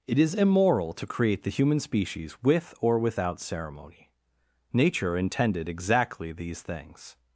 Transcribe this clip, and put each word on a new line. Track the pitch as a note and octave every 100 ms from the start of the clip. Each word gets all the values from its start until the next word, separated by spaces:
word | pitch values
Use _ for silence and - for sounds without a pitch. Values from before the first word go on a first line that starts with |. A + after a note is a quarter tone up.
| -
It | B2+
is | D#3
immoral | G3+ G3 F#3+ F#3+ A#2 E2
to | - -
create | - A#2 G2
the | -
human | - C#3 D3+
species | - A2 F#2 - D#2+ -
with | B2+ E3 E3 -
or | A#2 A#2
without | A2+ A2 F2+ E2
ceremony; | - E2+ D#2+ D2 D2 - _ _ _ _ _ _ _
nature | A#2+ E3 - F#2
intended | F2 F#2 - A#2 F2+ E2
exactly | E2+ F2 A#2+ A#2 - E2
these | E2 E2+ D#2+
things." | - E2 D2 D#2 - - _